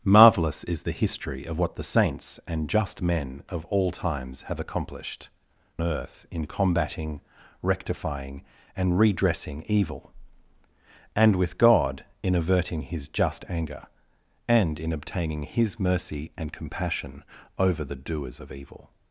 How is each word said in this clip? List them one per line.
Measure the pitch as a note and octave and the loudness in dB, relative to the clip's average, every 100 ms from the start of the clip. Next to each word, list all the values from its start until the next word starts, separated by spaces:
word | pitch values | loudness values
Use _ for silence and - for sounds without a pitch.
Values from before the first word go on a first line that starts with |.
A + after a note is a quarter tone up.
Marvellous | G2 G#2+ A2+ G2+ D#2+ - | 8 10 10 10 0 -2
is | - E2 | -4 -4
the | - E2 | -4 -2
history | G#2+ - - C2+ | -2 -2 -6 -8
of | C#2+ D#2+ | -6 -2
what | F2 | -2
the | - | -2
saints | - A#2+ G2 C#2+ - - - | 0 2 2 -2 -6 -8 -4
and | E2 D2+ | -4 0
just | G#2+ G#2 - | 0 0 -2
men | F2 E2+ C2+ C2+ - | 0 0 -2 -10 -8
of | E2+ | -10
all | - G2+ F#2 | -2 0 0
times | - F2 C#2 C2 C2 | -2 -4 -4 -6 -10
have | - D#2 | -8 -8
accomplished, | - F2+ D2+ C#2 - - - _ _ _ _ - | -4 -6 -6 -10 -12 -14 -18 _ _ _ _ -4
earth | E2 D2 B1+ - - | -2 -2 -6 -16 -10
in | F2 D2+ | -8 -6
combating, | - F#2+ E2+ D2+ - D#2 D2 _ _ - _ | 0 2 2 0 -4 -8 -8 _ _ -20 _
rectifying, | F#2 F2+ - E2+ E2+ C#2+ C#2 C#2 - _ _ | -2 -2 -2 -4 -4 -4 -8 -12 -16 _ _
and | - F2+ F2+ | -2 0 4
redressing | A2 F#2 F#2 E2 - D2 - | 4 4 2 0 -4 -8 0
evil; | G#2+ F2+ C#2 - - - - _ _ _ _ _ - _ | 0 0 -4 -12 -20 -20 -20 _ _ _ _ _ -20 _
and | - A2 F#2 | 4 4 6
with | F2 - | 0 4
God | A#2 G2 C#2 C2+ - _ | 6 6 2 -4 -14 _
in | F#2+ | 0
averting | F2+ D#2+ F2+ E2+ D#2+ | 2 2 2 0 -6
His | D2 E2 C#2 | -4 -6 -6
just | - E2+ - - | -2 -2 -2 -4
anger, | E2+ D#2 C#2 - _ _ _ _ _ - | -4 -4 -8 -16 _ _ _ _ _ 0
and | A#2+ F2 D#2 | 2 2 0
in | D#2+ | -2
obtaining | D#2 - F#2 D#2+ D2+ | -4 -4 -4 -2 -4
His | D2 - A2 - | -4 0 -2 0
mercy | F#2 F2+ - D2 D#2 - | 0 2 0 -6 -8 -8
and | D#2 | -8
compassion | - D2+ - F2+ - C#2+ C#2 - - - - | -6 -10 -4 -4 -4 -8 -14 -18 -20 -18 0
over | F#2+ E2 | 2 2
the | C#2+ | -4
doers | C#2 C2 D#2 C2+ - | -6 -4 -4 -4 -10
of | C#2+ | -12
evil. | C#2 C#2 - - _ _ | -12 -12 -18 -20 _ _